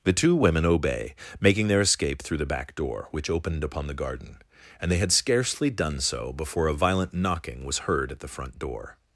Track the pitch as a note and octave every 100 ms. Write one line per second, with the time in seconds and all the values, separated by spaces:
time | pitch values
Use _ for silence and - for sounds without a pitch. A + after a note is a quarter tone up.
0 | F#2+ F#2 E3 F3 G2 D#2+ E2 E2 C#2 A#1+
1 | A1 - - - G2 G2+ G#2+ G2+ G2+ -
2 | D2 C#2+ - D#2 C#2+ C#2 - - C#2 G#1
3 | - D#2 D2 E2 E2+ D#2+ D2+ D#2 D2 C#2
4 | C2+ C2 - - - - - - E2+ F2
5 | F#2+ - - B2 B2+ - D3 A2+ D#2+ C#2
6 | C2+ B1+ A#1+ C2+ D#2 F2 D#2+ D2+ F2+ F#2+
7 | F2+ F2+ F#2 E2+ - B1+ C2+ - - D2+
8 | C2 C#2 - - C2 - C2+ A#1 - -
9 | _